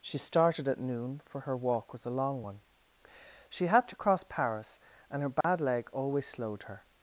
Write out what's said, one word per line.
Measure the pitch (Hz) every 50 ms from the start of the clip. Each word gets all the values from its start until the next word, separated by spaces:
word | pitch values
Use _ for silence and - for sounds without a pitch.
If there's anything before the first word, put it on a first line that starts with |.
| -
She | - -
started | 139 - - - 170 165 170 160 - 139
at | 135 131 -
noon, | 123 127 123 117 120 127 139 147
for | - - - 143
her | - 143 131
walk | 123 123 127 120 113 - - -
was | 123 -
a | 120 123
long | 131 135 139 139 131
one. | 110 101 98 104 _ _ _ _ _ _ _ _ _ - - - - - - - - -
She | - - 180
had | 170 196 240 247 -
to | -
cross | - - 208 190 - -
Paris | - - - 139 117 110 107 110 - - - - - - - - _
and | - 143
her | 143 139
bad | 131 - - 170 185 170
leg | 151 131 123 120 113 -
always | - 135 135 139 139 143 135
slowed | - - - 120 107 104 101 -
her. | - 98 104 - _ _ _